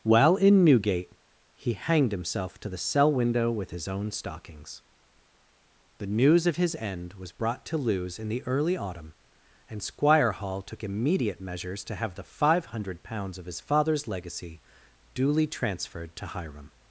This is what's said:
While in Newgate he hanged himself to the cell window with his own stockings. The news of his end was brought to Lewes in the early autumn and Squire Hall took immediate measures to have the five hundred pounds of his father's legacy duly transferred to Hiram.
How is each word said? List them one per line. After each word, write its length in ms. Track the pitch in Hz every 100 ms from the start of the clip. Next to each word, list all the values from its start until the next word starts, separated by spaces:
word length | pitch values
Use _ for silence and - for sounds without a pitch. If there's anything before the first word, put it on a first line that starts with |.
While 320 | 110 113 143
in 280 | 180 196 202
Newgate 480 | 175 123 104 90 92 - _ _ _
he 180 | _ 127
hanged 380 | 104 - 165 127
himself 480 | 95 90 107 92 -
to 80 | 101
the 80 | 90
cell 340 | - 139 151
window 400 | 135 120 120 117
with 180 | 113 92
his 180 | 87 95
own 220 | 95 104
stockings. 720 | - 98 80 - 76 80 - _ _ _ _ _ _ _ _ _ _ _ _
The 80 | 98
news 400 | 107 135 170 170
of 80 |
his 180 | 156 175
end 400 | 165 107 90 87
was 180 | 95 92
brought 360 | - 113 127 -
to 100 | 160
Lewes 400 | 123 98 90 87
in 100 | 110
the 140 | 117 127
early 280 | 131 160
autumn 380 | 180 98 82 78 - _ _ _ _ _
and 140 | 107
Squire 480 | - - 147 156 120
Hall 320 | - 98 95
took 200 | - -
immediate 560 | 98 101 127 180 110 90
measures 440 | 95 90 90 98
to 100 | -
have 220 | 95 110
the 80 | 85
five 440 | - - 147 175 -
hundred 360 | 117 98 87
pounds 340 | - 110 95 92
of 80 |
his 160 | 87 87
father's 460 | - 147 151 151 123
legacy 520 | 95 87 - 87 82 _ _ _ _ _
duly 320 | - 135 151
transferred 680 | 151 - 113 90 - 85 85
to 100 | -
Hiram. 460 | 92 95 80 73 71 _ _